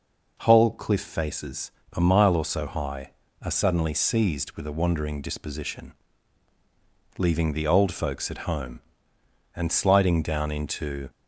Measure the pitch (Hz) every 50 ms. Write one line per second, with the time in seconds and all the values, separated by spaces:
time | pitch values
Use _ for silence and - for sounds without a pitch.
0 | _ _ _ _ _ _ _ _ - 117 117 113 117 110 - - - - 107 95
1 | - - - 85 78 76 - - - 69 69 - - - _ _ _ _ - 87
2 | 87 90 92 101 104 98 87 82 76 - - 78 76 73 - 78 73 71 69 67
3 | 67 - _ _ _ _ _ _ - 85 - - - 95 87 85 80 80 76 -
4 | - - - 113 110 95 78 71 - - - - 76 76 76 78 82 87 87 76
5 | 76 76 73 73 67 71 - - - 76 71 76 73 - - - 71 67 - _
6 | _ _ _ _ _ _ _ _ _ _ _ _ _ _ _ _ _ _ _ _
7 | _ _ _ - 92 87 80 82 82 80 73 78 76 76 82 98 101 92 - -
8 | - 71 69 - - - 71 - - 95 82 73 65 62 62 60 _ _ _ _
9 | _ _ _ _ _ _ _ _ _ _ _ - 85 85 - - - 95 95 101
10 | 95 92 85 82 78 82 78 76 76 76 76 73 76 71 - - 78 73 71 69
11 | 67 67 _ _ _